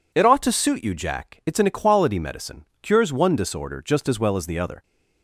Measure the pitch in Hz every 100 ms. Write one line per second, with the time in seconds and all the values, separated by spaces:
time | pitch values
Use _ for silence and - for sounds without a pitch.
0 | _ 151 220 277 254 - - 277 104 82
1 | 85 67 - - - 160 196 - 214 208
2 | 156 98 73 - - - - _ - 214
3 | 208 131 185 139 90 80 69 69 - 147
4 | - 110 107 98 82 82 90 - _ _
5 | _ _